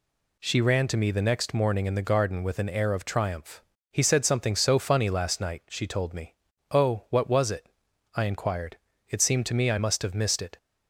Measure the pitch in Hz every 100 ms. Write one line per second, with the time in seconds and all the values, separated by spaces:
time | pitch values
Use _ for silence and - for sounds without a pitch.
0 | _ _ _ _ - 123 120 131 131 113
1 | 104 98 104 120 - 113 107 98 95 98
2 | 98 107 101 92 92 92 101 101 107 95
3 | - 120 101 85 - - _ _ _ -
4 | 135 156 - 131 113 101 - 131 - 139
5 | 104 92 90 - 90 85 _ - 104 101
6 | 90 87 80 _ _ _ _ 143 135 110
7 | _ 120 127 127 120 92 _ _ _ _
8 | _ - 107 98 104 90 82 - _ _
9 | _ 104 - 127 120 120 123 107 107 -
10 | 101 98 107 - 90 - _ _